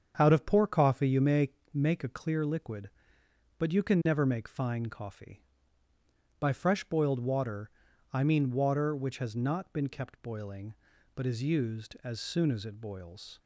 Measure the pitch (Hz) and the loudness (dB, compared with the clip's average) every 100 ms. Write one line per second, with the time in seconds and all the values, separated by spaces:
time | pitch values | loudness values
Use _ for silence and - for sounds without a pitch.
0 | _ - 151 156 - 202 214 - 139 127 | _ 4 6 6 4 2 4 4 4 4
1 | 139 131 139 147 139 _ _ 147 147 170 | 2 4 4 4 2 _ _ 0 0 0
2 | 127 - - 156 151 160 - 104 101 _ | -4 -6 -4 -2 -2 -4 -6 -10 -10 _
3 | _ _ _ _ _ _ 165 185 202 185 | _ _ _ _ _ _ 0 0 2 2
4 | 160 151 135 117 - - 123 117 113 - | 4 2 2 0 -6 -4 -2 -2 -4 -8
5 | 104 - - 98 _ _ _ _ _ _ | -12 -12 -20 -20 _ _ _ _ _ _
6 | _ _ _ _ 143 131 180 202 - 160 | _ _ _ _ -2 0 0 0 0 0
7 | 147 131 123 135 123 101 110 _ _ _ | 2 0 0 -2 -2 -6 -10 _ _ _
8 | _ 131 143 156 135 123 139 143 151 147 | _ 0 4 4 2 2 2 2 0 -2
9 | 131 - 120 113 127 170 - 156 139 - | -6 -4 -4 -2 -2 -2 -4 -4 -4 -4
10 | 127 _ 120 110 104 98 104 - _ _ | -10 _ -10 -8 -8 -10 -12 -14 _ _
11 | _ - 127 117 139 160 117 110 110 - | _ -6 -4 -2 0 0 -2 -6 -12 -12
12 | 127 113 - 170 160 113 110 104 110 95 | -10 -8 -4 0 0 0 -6 -12 -12 -10
13 | 87 92 - - | -12 -16 -18 -20